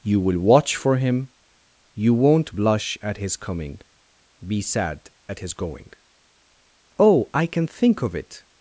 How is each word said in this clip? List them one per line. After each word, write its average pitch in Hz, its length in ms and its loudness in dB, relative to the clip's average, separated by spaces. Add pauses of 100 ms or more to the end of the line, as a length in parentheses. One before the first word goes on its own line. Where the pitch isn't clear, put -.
You 101 160 2
will 92 200 0
watch 117 360 4
for 135 220 0
him; 127 320 -2 (640)
you 110 180 2
won't 143 440 2
blush 107 460 -2
at 104 160 -6
his 98 200 -6
coming, 82 440 -8 (640)
be 104 160 -4
sad 85 480 -6 (180)
at 98 120 -10
his 90 140 -10
going. - 400 -10 (1080)
Oh, 185 340 6
I 165 140 0
can 165 200 -2
think - 340 2
of 95 140 -4
it! - 280 -10 (180)